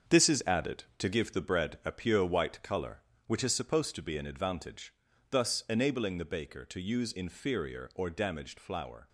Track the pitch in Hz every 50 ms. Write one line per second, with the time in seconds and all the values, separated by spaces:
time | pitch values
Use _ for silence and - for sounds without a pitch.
0 | _ - 160 170 - - 151 117 - - 92 82 - - - - - _ _ _
1 | - 98 92 113 104 - - 95 - - 92 85 78 71 - - _ 78 - -
2 | - 117 110 101 92 87 87 87 82 - - - - - 101 92 69 57 53 -
3 | _ _ _ _ _ - 113 - 131 120 - - 127 - 160 160 147 - - -
4 | 80 85 78 73 71 73 69 67 95 92 92 82 - - - - - - _ _
5 | _ _ _ _ _ _ - 131 120 - - - - - 113 113 131 143 131 123
6 | 113 95 92 87 85 78 92 82 73 - - 67 62 _ - 92 90 98 117 123
7 | 120 110 - 92 92 85 - - - 143 127 101 78 65 64 64 64 - _ -
8 | 92 90 85 104 104 98 87 73 69 - - - - - 95 85 71 64 58 55
9 | - _